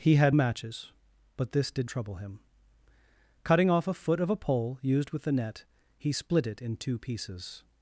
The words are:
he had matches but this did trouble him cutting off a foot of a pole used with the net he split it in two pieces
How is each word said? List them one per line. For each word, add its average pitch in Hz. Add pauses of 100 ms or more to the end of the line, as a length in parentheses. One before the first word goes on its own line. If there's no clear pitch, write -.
he 160
had 143
matches 120 (440)
but 127
this 143
did 123
trouble 104
him 98 (1040)
cutting 170
off 170
a 190
foot 170
of 180
a 214
pole 127
used 135
with 151
the 151
net 117 (320)
he 151
split 147
it 107
in 113
two 123
pieces - (180)